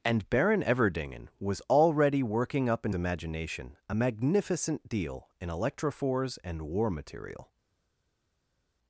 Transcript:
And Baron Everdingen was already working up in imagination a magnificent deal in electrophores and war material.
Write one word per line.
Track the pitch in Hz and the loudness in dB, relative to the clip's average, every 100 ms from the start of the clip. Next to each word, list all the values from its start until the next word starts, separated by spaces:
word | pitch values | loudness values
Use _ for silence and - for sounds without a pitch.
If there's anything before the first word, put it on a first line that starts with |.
And | 117 117 - | 2 0 2
Baron | 120 185 214 | 2 4 2
Everdingen | 123 127 107 82 71 62 - _ | 2 4 2 2 -6 -10 -14 _
was | 98 95 - | -4 -4 4
already | 135 165 151 143 139 | 6 6 6 2 2
working | 120 110 123 143 127 | 0 0 0 0 0
up | 113 113 | 0 0
in | |
imagination | 92 90 87 82 80 80 - 64 - - | -2 -2 -2 -4 -6 -6 -8 -12 -16 -6
a | |
magnificent | 104 127 107 127 202 - - - 156 - | 0 0 2 2 2 0 -2 -2 -4 -2
deal | 110 76 65 - _ | -2 -2 -6 -12 _
in | 87 | -6
electrophores | 82 120 - 147 - 139 131 131 - | -2 -2 -2 -6 -2 -2 0 -4 -6
and | - 82 | -8 -6
war | 76 90 113 | -4 0 0
material. | 78 - 60 50 50 - _ _ _ _ _ _ _ _ _ _ _ _ _ | -2 -8 -12 -12 -12 -16 _ _ _ _ _ _ _ _ _ _ _ _ _